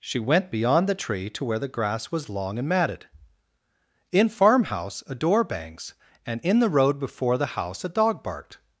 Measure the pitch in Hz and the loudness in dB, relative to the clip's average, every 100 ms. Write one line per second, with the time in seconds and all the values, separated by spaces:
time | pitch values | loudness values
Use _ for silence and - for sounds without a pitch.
0 | - 127 110 165 185 110 117 151 190 190 | -4 -4 2 0 0 -2 2 2 2 -4
1 | - 98 98 - 123 110 139 - 107 110 | -4 -4 -4 -6 -2 -2 -2 -4 -2 -4
2 | - 165 139 98 95 107 143 185 143 87 | -6 -8 -6 -6 -4 -4 -2 0 0 -4
3 | - - - _ _ _ _ _ _ _ | -14 -20 -20 _ _ _ _ _ _ _
4 | _ 180 220 - 202 254 185 95 98 - | _ 2 2 6 6 6 2 -2 -6 -10
5 | - 127 160 214 226 90 80 80 - _ | -10 -2 0 2 0 -4 -8 -14 -18 _
6 | _ _ - 117 170 226 226 147 135 143 | _ _ -8 -4 2 2 4 4 2 2
7 | 131 - 123 127 135 - 87 92 180 180 | -6 -2 0 0 -2 -4 -8 -6 -6 0
8 | 220 175 101 76 - - _ _ | 0 0 -8 -10 -14 -20 _ _